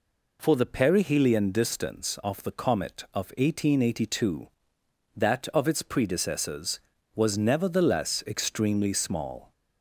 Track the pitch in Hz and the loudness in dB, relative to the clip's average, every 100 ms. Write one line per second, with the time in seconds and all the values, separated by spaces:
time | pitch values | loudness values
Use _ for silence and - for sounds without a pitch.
0 | _ _ _ _ - 135 123 - 131 196 | _ _ _ _ 2 2 2 2 4 4
1 | 175 143 131 110 98 101 117 - 67 - | 4 4 4 4 2 2 0 -2 -8 -6
2 | - - 101 98 - - - 110 82 - | -8 -6 -6 -6 -8 -2 0 0 -2 -10
3 | - 101 95 - 143 - 151 139 120 117 | -8 -8 -6 0 -2 2 0 2 2 0
4 | 110 - 107 73 57 _ _ _ _ _ | -4 0 0 -2 -10 _ _ _ _ _
5 | _ - 107 127 - - 135 156 - - | _ 0 0 0 0 0 2 -2 -2 -2
6 | 101 87 - 73 - 73 87 - _ _ | 0 0 -2 -4 -6 -6 -8 -8 _ _
7 | _ - 110 101 107 151 190 180 165 85 | _ 0 0 2 2 2 0 2 2 2
8 | 73 - - - - - 107 104 101 95 | -2 -6 -6 -6 -6 0 0 2 0 -2
9 | - 87 67 62 - _ _ _ | -4 -4 -6 -10 -16 _ _ _